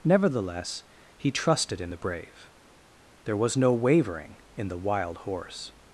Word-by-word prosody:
Nevertheless 125 Hz, -, +2 dB, 0.3 s
he 140 Hz, -, 0 dB
trusted 160 Hz, -, +2 dB
in 90 Hz, 0 st, -7 dB
the 85 Hz, -, -9 dB
brave. -, -, -8 dB, 0.8 s
There 105 Hz, -, -1 dB
was 120 Hz, +5 st, +1 dB
no 125 Hz, -1 st, +6 dB
wavering 120 Hz, -, +2 dB, 0.2 s
in 95 Hz, -, -5 dB
the 90 Hz, -, -7 dB
wild 95 Hz, -3 st, -2 dB
horse. -, -, -8 dB
105 Hz, 140 wpm, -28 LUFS, 90-135 Hz, 0.8 s, no